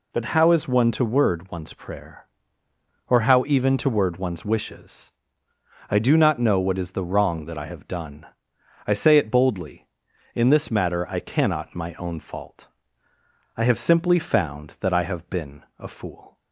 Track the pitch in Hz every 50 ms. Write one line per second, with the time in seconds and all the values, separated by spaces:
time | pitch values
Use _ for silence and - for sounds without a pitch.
0 | _ _ _ 123 113 - - 160 160 170 170 160 - - 127 123 120 117 113 -
1 | 131 110 113 139 143 107 87 82 92 - - 82 80 - - _ - - 82 71
2 | 73 76 73 - - _ _ _ _ _ _ _ _ _ _ _ _ _ _ _
3 | _ _ 127 120 110 123 131 127 127 143 143 131 123 135 135 131 - 139 113 107
4 | 98 90 82 87 95 87 87 82 - 101 110 107 - - - - - - - -
5 | - - _ _ _ _ _ _ _ _ _ _ _ _ _ - - - 107 104
6 | 107 127 156 160 156 151 151 - 123 113 101 95 92 95 92 92 90 - - 101
7 | 90 87 95 101 104 90 82 82 76 78 82 76 76 76 87 78 - - 92 87
8 | 82 73 71 76 - - _ _ _ _ _ _ _ _ _ _ - - 104 -
9 | - 156 151 147 113 110 - 123 131 131 107 92 82 69 - - _ _ _ _
10 | _ _ _ _ _ _ _ 120 117 127 143 151 - - 113 104 92 87 87 87
11 | 87 - 95 90 - - - 156 139 101 87 78 78 _ - 90 82 85 80 80
12 | 87 87 82 80 - - - 76 71 73 _ - - _ _ _ _ _ _ _
13 | _ _ _ _ _ _ _ _ _ _ _ - 117 123 117 - - - 170 170
14 | 165 180 175 170 - - - 107 82 76 71 73 76 - - _ - 95 90 90
15 | 87 85 95 85 - _ - 87 76 69 69 71 - _ _ _ - - - -
16 | - 85 73 - - - _ _ _ _